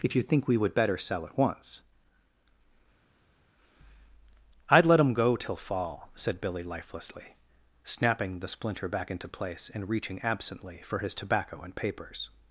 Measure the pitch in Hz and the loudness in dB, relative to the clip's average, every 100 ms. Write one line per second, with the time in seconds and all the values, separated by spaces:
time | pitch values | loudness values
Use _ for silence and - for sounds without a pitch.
0 | 127 131 - 151 123 117 104 - 110 92 | 2 0 4 2 4 2 4 4 2 0
1 | - 92 80 - 131 - - - _ _ | -2 -4 -4 0 0 0 -12 -16 _ _
2 | _ _ _ _ _ _ _ _ _ _ | _ _ _ _ _ _ _ _ _ _
3 | _ _ _ _ _ _ _ _ - - | _ _ _ _ _ _ _ _ -20 -20
4 | - - - - _ - - 151 165 165 | -20 -20 -20 -20 _ -20 6 8 10 8
5 | 143 113 117 117 - 92 - 95 87 73 | 6 6 4 2 -2 -6 -4 -2 -2 -8
6 | - - - 90 98 87 87 85 - 85 | -14 -4 -4 -2 -4 -6 -6 -8 -10 -12
7 | - - - _ _ _ _ _ - - | -10 -14 -18 _ _ _ _ _ -6 0
8 | 120 113 95 90 90 - 110 - 90 92 | 2 2 -4 -6 -6 -6 -6 -4 -4 -4
9 | 90 90 - - 95 85 - 110 98 110 | -4 -8 -8 -8 -8 -6 -8 -8 -4 -4
10 | - 92 117 113 - - 92 87 - 104 | -4 -4 -4 -2 -6 -8 -14 -16 -6 -4
11 | 98 - 101 110 - 80 90 - 107 - | -2 -6 0 -2 -2 -12 -12 -4 -4 -6
12 | - - - _ _ | -14 -12 -14 _ _